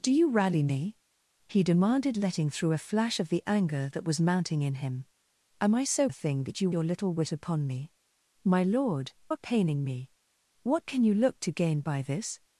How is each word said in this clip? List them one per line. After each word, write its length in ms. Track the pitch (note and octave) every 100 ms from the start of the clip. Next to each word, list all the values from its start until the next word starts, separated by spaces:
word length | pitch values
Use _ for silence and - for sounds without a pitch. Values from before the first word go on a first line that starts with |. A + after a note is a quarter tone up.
"Do 100 | B3+
you 180 | C#4 E4
rally 320 | A3+ F#3+ E3
me?" 320 | C#3+ C3+ F3+ - _ _ _ _ _
he 140 | G#3
demanded, 560 | F3 F3 G3 C4+ C#4 A3
letting 320 | G3 E3+ D3+
through 220 | - E3
a 80 | D#3
flash 400 | - G#3 A3+ -
of 100 | E3+
the 140 | F3
anger 420 | - G#3 F3 C#3+ C#3
that 140 | D#3+
was 160 | E3 D#3
mounting 440 | E3+ F3+ E3 D3+
in 120 | C#3+
him. 300 | C3+ C3+ B2+ - _ _ _ _ _
"Am 160 | G#3
I 80 | A#3
so 260 | C4+ - C#4
a 60 |
thing 320 | - D#3 C3+
that 160 | C3 -
you 100 | F#3+
your 120 | E3+
little 320 | E3 F3+ G3
wit 180 | E3 D#3
upon 340 | D3+ - D#3+ C#3
me?" 240 | B2+ D3 _ _ _ _ _
"My 180 | F#3+ F#3
lord, 500 | F#3 A#3+ C4+ C#3+ C3 _ -
are 100 | D#4
paining 460 | - A#3 F3 C#3+
me. 260 | C3+ B2+ C3 _ _ _ _ _
What 240 | A3+ D#4+ -
can 160 | C4+
you 100 | A3
look 260 | G3+ B3+ -
to 100 | -
gain 300 | D#3 E3+ D3+
by 200 | D3+ C#3
this? 380 | C3+ D3 - - _